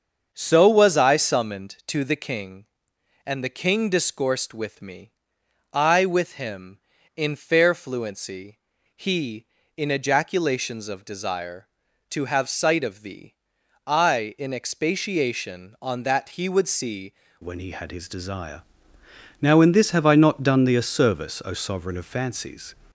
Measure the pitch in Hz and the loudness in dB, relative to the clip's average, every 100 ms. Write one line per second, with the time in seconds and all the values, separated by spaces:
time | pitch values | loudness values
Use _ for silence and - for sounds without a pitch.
0 | _ _ _ - - 160 196 214 208 151 | _ _ _ -6 4 6 8 8 6 6
1 | 131 156 - 131 110 98 98 - - 151 | 4 4 2 0 -2 -8 -14 -16 -6 -4
2 | 135 151 - 117 95 95 104 _ _ _ | -2 -4 -4 -8 -10 -18 _ _ _ _
3 | _ _ - 139 127 - 180 208 220 180 | _ _ -8 -6 -6 -4 -2 0 0 0
4 | - - 135 131 - 110 107 - 98 90 | 0 -2 -2 -2 -4 -8 -10 -10 -18 -16
5 | 101 _ _ _ _ _ _ 143 156 175 | -20 _ _ _ _ _ _ -2 2 2
6 | 190 175 170 - 120 98 92 101 _ _ | 2 0 -2 -8 -10 -10 -16 -20 _ _
7 | _ - 151 143 - 165 170 170 - 123 | _ -6 -6 -6 2 4 4 2 -6 -6
8 | 110 98 - 95 98 _ _ _ _ _ | -6 -8 -10 -12 -14 _ _ _ _ _
9 | 196 180 131 110 _ _ _ - 147 139 | -4 -2 -4 -10 _ _ _ -8 -4 -2
10 | 135 139 160 185 160 127 - 117 104 95 | 2 0 2 -2 0 -2 -4 -8 -10 -12
11 | 104 98 101 90 87 90 _ _ _ _ | -12 -8 -6 -6 -8 -14 _ _ _ _
12 | _ 156 127 139 127 - 160 165 123 101 | _ -8 -2 -2 0 0 0 0 -2 -8
13 | 107 92 101 _ _ _ _ _ - 151 | -16 -16 -20 _ _ _ _ _ -2 2
14 | 170 127 107 - 135 123 - - 156 190 | 2 0 -4 -8 -8 -6 -8 -2 -2 -2
15 | - 180 127 117 - 90 92 113 131 123 | -2 -2 -2 -2 -10 -12 -18 _ -8 -6
16 | 123 135 - - 180 185 175 - 123 101 | 0 -2 -2 -8 0 0 0 -2 -4 -8
17 | 95 _ _ _ 87 90 90 - 82 87 | -12 _ _ _ -12 -10 -10 -10 -12 -12
18 | 85 95 90 95 80 76 _ _ _ _ | -10 -10 -8 -8 -10 -14 _ _ _ _
19 | _ - - _ 143 160 165 190 214 175 | _ -20 -20 _ 4 6 8 6 4 2
20 | 151 151 156 - 135 131 127 120 - - | 6 8 6 4 2 4 4 2 0 2
21 | 123 80 - - 95 92 - 95 90 90 | 2 2 -6 -10 -8 -8 -6 -6 -6 -8
22 | 87 127 127 - - - - - _ | -6 -6 -6 -8 -12 -14 -18 -20 _